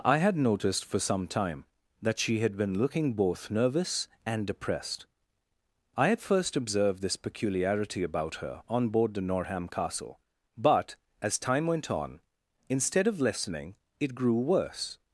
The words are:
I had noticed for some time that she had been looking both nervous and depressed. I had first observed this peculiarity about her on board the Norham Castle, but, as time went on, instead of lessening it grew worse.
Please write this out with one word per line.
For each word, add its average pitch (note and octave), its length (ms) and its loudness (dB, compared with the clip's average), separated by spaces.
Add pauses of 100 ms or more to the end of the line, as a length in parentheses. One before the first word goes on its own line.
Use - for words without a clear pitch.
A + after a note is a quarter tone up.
I C3+ 140 6
had F#3+ 180 2
noticed G#2+ 480 2
for - 140 -4
some F#2+ 300 0
time E2+ 380 -2 (360)
that A2 160 0
she A2+ 220 0
had G#2+ 180 0
been G2 220 0
looking C#3+ 340 0
both F#2+ 380 0
nervous B2+ 560 0 (180)
and A2 220 -2
depressed. - 580 -4 (920)
I C3 120 4
had A3+ 120 2
first F#3+ 360 0
observed G2+ 480 0
this F#2+ 140 -2
peculiarity G2+ 840 -2
about D#2 340 -2
her C2 320 -10
on A#2+ 220 0
board A2+ 240 2
the G2+ 80 -2
Norham F#2 480 -2
Castle, - 500 -6 (380)
but, A2+ 380 4 (260)
as G#2+ 160 0
time C#3 300 2
went E3 240 -2
on, D2 280 -4 (480)
instead C#3 380 2
of G3+ 160 0
lessening F#2 540 -2 (240)
it C3+ 160 -2
grew A#2+ 220 4
worse. C3 640 0 (140)